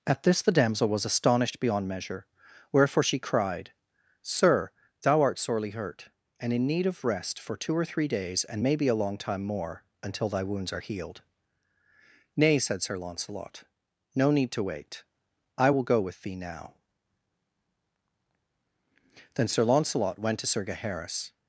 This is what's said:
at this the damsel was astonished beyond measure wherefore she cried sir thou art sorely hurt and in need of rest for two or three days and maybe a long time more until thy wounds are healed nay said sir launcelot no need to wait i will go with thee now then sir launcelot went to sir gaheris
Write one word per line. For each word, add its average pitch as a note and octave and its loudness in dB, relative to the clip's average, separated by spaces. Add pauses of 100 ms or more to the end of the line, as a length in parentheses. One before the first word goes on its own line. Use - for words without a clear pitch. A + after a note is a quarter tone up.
at - 0
this F3+ 4
the - 2
damsel A#2 4
was G#2 0
astonished A#2+ 2
beyond G2+ 0
measure F#2+ -8 (460)
wherefore C#3 4
she C3+ -2
cried F#2+ -2 (500)
sir A2+ 4 (300)
thou D3+ 4
art B2+ 2
sorely G#2+ -2
hurt G2+ -10 (300)
and A#2+ -2
in B2 2
need E3+ 0
of F3+ -4
rest G2+ -2
for - -8
two - -4
or E3 0
three D#3 -2
days F#2+ -2
and G#2+ -4
maybe D3 2
a A2+ 2
long G2+ -2
time G2 -4
more F#2+ -6 (180)
until G#2 -4
thy G2 -2
wounds F#2+ -4
are F2 -8
healed F2+ -8 (1120)
nay D3+ 4
said G#2 -2
sir G2 -6
launcelot F2+ -12 (500)
no C3+ 4
need C#3 2
to A2 -2
wait D#2 -8 (520)
i C3 6
will C#3 2
go A#2 4
with F#2 -8
thee F#2+ -8
now F2 -12 (2500)
then A#2 2
sir - 0
launcelot A#2 2
went A2 -2
to - -6
sir G#2 -2
gaheris F#2 -8 (180)